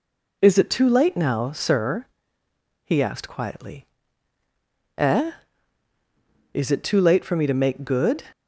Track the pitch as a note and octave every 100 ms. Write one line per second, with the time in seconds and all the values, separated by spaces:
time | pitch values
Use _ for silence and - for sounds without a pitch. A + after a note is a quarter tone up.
0 | _ _ _ _ G3+ F#3+ F#3+ - B3+ B3
1 | E4+ F3+ D3 A2+ B2 D3+ - C3 A2 F#3+
2 | - _ _ _ _ _ _ _ _ D3+
3 | A2+ B2 - - A2+ - G2+ D2 _ _
4 | _ _ _ _ _ _ _ _ _ -
5 | C#3+ F3+ E4 - _ _ _ _ _ _
6 | _ _ _ _ _ - C#3 C#3+ - G3+
7 | F3 F3+ - E3+ D3 C3 C3+ B2+ C#3 B2+
8 | F3 D4+ - _